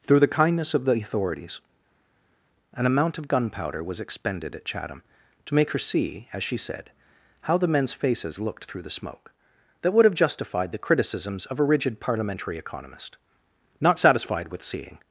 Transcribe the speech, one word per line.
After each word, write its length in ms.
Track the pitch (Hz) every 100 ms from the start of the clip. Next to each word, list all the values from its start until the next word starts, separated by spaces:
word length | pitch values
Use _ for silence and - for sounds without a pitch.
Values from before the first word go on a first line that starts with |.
| -
"Through 120 | 143
the 80 | 139
kindness 460 | - 160 170 156
of 120 | 139
the 100 | 131
authorities, 640 | 117 104 107 92 76 87 - _ _ _ _ _ _ _ _ _ _ _
an 120 | - 123
amount 320 | 131 165 160
of 100 | 147
gunpowder 540 | 135 117 - 80 80
was 180 | 85 92
expended 540 | - - - 95 78
at 100 | -
Chatham, 380 | - 87 78 73 _ _ _ _ -
to 80 |
make 160 | 147 151
her 80 | 139
see, 500 | - 170 101 85 117
as 120 | 101
she 140 | - 117
said, 320 | - - - _ _ _ _ _
how 140 | - 180
'the 120 | 175
men's 260 | 151 135
faces 440 | - 135 120 80 76
looked 280 | 107 - -
through 160 | 92
the 80 | 78
smoke,' 420 | - 78 - - _ _ _ _ _
that 120 | 175
would 120 | 214
have 100 | 220
justified 580 | 170 160 - - 95 92
the 60 | 104
criticisms 680 | - 123 117 95 95 98 -
of 120 | 127
a 60 |
rigid 360 | 143 151 139 110
parliamentary 580 | - 113 104 98 - 82
economist. 580 | - 69 67 65 - - _ _ _ _ _ _
Not 180 | 160 175
satisfied 520 | 160 123 - 82 80
with 160 | -
seeing 340 | - 87 - 76 _